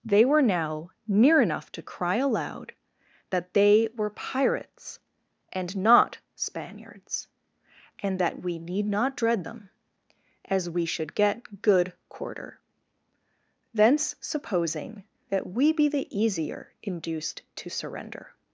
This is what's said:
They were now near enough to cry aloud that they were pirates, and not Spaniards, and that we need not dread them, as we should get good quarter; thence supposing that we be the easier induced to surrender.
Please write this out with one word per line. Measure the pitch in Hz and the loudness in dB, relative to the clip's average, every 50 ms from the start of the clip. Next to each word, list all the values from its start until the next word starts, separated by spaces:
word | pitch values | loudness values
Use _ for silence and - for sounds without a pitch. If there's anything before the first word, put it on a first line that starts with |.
| _ | _
They | 214 202 202 233 | 4 4 4 6
were | 262 294 302 | 6 4 4
now | 277 220 185 170 160 151 156 156 165 - _ _ _ | 4 4 2 0 0 -2 -4 -6 -8 -12 _ _ _
near | - 190 208 233 294 320 311 | 0 4 6 6 6 6 4
enough | 240 170 151 147 - - - | 4 2 0 -4 -6 -10 -14
to | - | -14
cry | - - - - 185 175 185 | -12 -12 -8 -4 -4 -2 0
aloud | 233 277 277 233 175 147 147 - - - - _ _ _ _ _ _ _ _ _ _ _ _ | 0 0 0 -2 -2 -4 -6 -8 -10 -12 -14 _ _ _ _ _ _ _ _ _ _ _ _
that | - 180 175 _ _ | -4 -4 -4 _ _
they | 196 202 208 208 220 226 220 - | 4 6 6 6 6 4 0 -2
were | 226 208 208 | -4 -4 -4
pirates, | 208 - - - - 254 277 220 160 120 - _ _ _ - - - - _ _ _ _ _ _ _ _ _ _ - | -4 -8 -12 -6 -2 0 2 2 0 -2 -6 _ _ _ -20 -20 -20 -20 _ _ _ _ _ _ _ _ _ _ -6
and | 190 180 175 185 | -6 -6 -4 -4
not | 196 185 220 240 214 - - - - _ _ _ | 0 4 6 6 6 6 2 -4 -16 _ _ _
Spaniards, | - - - _ 165 156 - - - - - - 196 _ _ - - - _ _ _ _ _ _ _ _ _ _ - - _ _ - | -10 -10 -8 _ -10 -10 -10 -12 -14 -16 -16 -18 -18 _ _ -10 -10 -10 _ _ _ _ _ _ _ _ _ _ -20 -20 _ _ -6
and | - 196 190 175 | -4 -4 0 0
that | 180 151 - - | 0 -2 -2 -4
we | 180 180 170 165 | -6 -4 -4 -4
need | 165 170 180 196 208 | -6 -4 -2 -2 -2
not | 208 202 208 233 269 262 | 0 0 0 -2 -2 -2
dread | - - 226 233 196 156 | -2 0 0 0 0 -2
them, | - - - 208 - _ _ _ _ _ _ _ _ _ _ _ _ _ _ _ | -8 -12 -14 -16 -20 _ _ _ _ _ _ _ _ _ _ _ _ _ _ _
as | - 196 190 170 175 | -2 -2 -2 -2 -2
we | 160 175 170 | -2 -2 -2
should | 165 - - 160 147 _ | -2 -2 -6 -6 -4 _
get | - 208 208 202 233 _ - 208 180 | 0 0 0 0 -4 _ -16 -16 0
good | - 220 196 180 175 180 - _ _ | 2 4 4 4 4 0 -4 _ _
quarter; | _ - - - - - - - - - _ _ _ _ _ _ _ _ _ _ _ _ _ _ _ _ _ _ _ _ _ _ _ - | _ -12 -10 -8 -8 -8 -10 -12 -12 -14 _ _ _ _ _ _ _ _ _ _ _ _ _ _ _ _ _ _ _ _ _ _ _ 2
thence | 220 208 233 285 302 - - - _ | 4 6 6 6 2 0 -6 -8 _
supposing | - - - 285 - - 220 175 170 156 - 156 143 - - - - _ _ _ _ _ | -12 -8 -8 -8 -4 -2 0 0 0 0 -4 -6 -8 -8 -12 -14 -18 _ _ _ _ _
that | 196 190 - | -4 -4 -4
we | 185 180 233 277 311 | -4 0 2 2 2
be | 311 302 294 | 4 4 2
the | 294 285 285 - _ | 2 2 -2 -4 _
easier | - 190 220 226 185 170 156 143 - - - _ _ _ | 0 0 2 2 2 0 -4 -4 -6 -10 -12 _ _ _
induced | - 196 180 165 - 165 160 156 156 - - - _ _ _ | -6 -6 -6 -4 -4 -4 -6 -4 -6 -8 -10 -12 _ _ _
to | - - 175 | -14 -12 -10
surrender. | - - - 147 - - - - - - - - _ _ _ _ | -10 -8 -8 -8 -8 -8 -10 -10 -12 -12 -14 -14 _ _ _ _